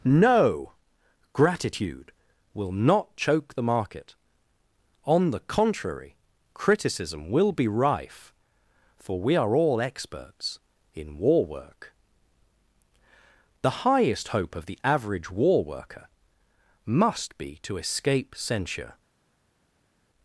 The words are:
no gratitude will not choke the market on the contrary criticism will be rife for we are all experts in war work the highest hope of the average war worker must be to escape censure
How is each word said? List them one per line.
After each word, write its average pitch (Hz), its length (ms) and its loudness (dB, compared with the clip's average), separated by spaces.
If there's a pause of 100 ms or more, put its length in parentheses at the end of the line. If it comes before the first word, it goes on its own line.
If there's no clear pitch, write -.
no 143 680 4 (600)
gratitude 113 760 0 (420)
will 98 180 -6
not 131 440 2
choke 151 380 -2
the 127 100 -4
market 117 520 -4 (880)
on 175 260 4
the 107 100 -4
contrary 85 760 -2 (380)
criticism 85 760 -2
will 185 220 2
be 139 160 0
rife 110 640 -2 (680)
for 92 220 -6
we 131 160 0
are 113 180 2
all 139 280 2
experts - 760 -10 (360)
in 76 220 -12
war 117 280 2
work 73 480 -16 (1700)
the - 220 -2
highest 240 460 2
hope 95 260 -2
of 80 100 -10
the - 180 -12
average 107 460 -2
war 120 340 2
worker - 440 -12 (800)
must 180 520 0
be 71 260 -12
to 98 140 -8
escape - 580 -2
censure - 600 -6 (1300)